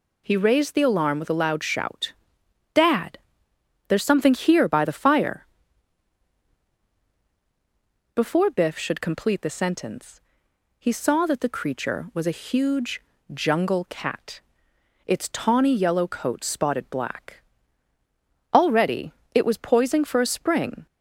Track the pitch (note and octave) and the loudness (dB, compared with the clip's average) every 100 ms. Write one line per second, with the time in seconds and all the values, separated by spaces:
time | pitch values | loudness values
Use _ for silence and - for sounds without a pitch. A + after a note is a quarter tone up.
0 | _ _ - D4 G#3+ C4+ C#4+ - C#4+ G3 | _ _ -2 2 4 2 0 0 2 2
1 | D3+ D3 D#3+ D#3+ D#3+ D#3 - - - - | 0 -2 -2 0 0 -2 -4 -4 -6 -8
2 | - _ _ _ _ _ _ - E4+ A3+ | -12 _ _ _ _ _ _ 2 4 2
3 | D#3 - _ _ _ _ _ _ _ G3+ | -4 -18 _ _ _ _ _ _ _ 0
4 | - D4 C#4 B3+ - E4 A3+ D3+ D3+ - | 4 4 4 4 4 4 4 2 0 2
5 | C4+ D4 D#3+ - _ _ _ _ _ _ | 2 4 0 -6 _ _ _ _ _ _
6 | _ _ _ _ _ _ _ _ _ _ | _ _ _ _ _ _ _ _ _ _
7 | _ _ _ _ _ _ _ _ _ _ | _ _ _ _ _ _ _ _ _ _
8 | _ - A#3 E4 G4 A3+ D#3+ - - E3 | _ -2 2 2 2 2 0 -2 -6 -4
9 | - D#3+ A3+ G3 D#3 - F#3 F3+ A2+ - | -4 -2 -2 -2 -4 -4 -4 -4 -10 -12
10 | - - _ _ _ _ _ _ A#3+ A3+ | -16 -20 _ _ _ _ _ _ -4 -2
11 | - D4+ E4+ C#4 A#3+ - D3+ C3 - A2 | 0 0 0 -2 -2 -4 -6 -4 -4 -6
12 | E3 E3 E3 E3 - B3+ C#4 C#4 A#3+ - | -6 -4 -4 -6 -4 0 0 -2 -4 -10
13 | _ _ _ C#3+ D#3 D#3 F#3 F#3 F3 - | _ _ _ -6 0 0 0 -2 -4 -8
14 | C#3+ - - - _ _ _ _ _ _ | -8 -8 -16 -20 _ _ _ _ _ _
15 | - F#3 - - - B3 C4+ A#3+ F3+ F3 | -4 -4 -4 -4 0 2 2 2 0 0
16 | F3+ - C3 - - - D3+ C3+ - C3 | -2 -4 -4 -4 -8 -2 -2 -2 -4 -6
17 | A#2+ - - - _ _ _ _ _ _ | -6 -8 -16 -20 _ _ _ _ _ _
18 | _ _ _ _ _ C4+ F4 A3+ F3 A2 | _ _ _ _ _ 4 6 4 2 -2
19 | D2 _ _ B3 A#3 A3 - A#3+ B3+ D#4 | -8 _ _ -4 -2 -4 0 2 2 0
20 | D4 B3 B3 - - D#4 C3 - - _ | 0 -2 -2 -4 -2 -2 -4 -8 -20 _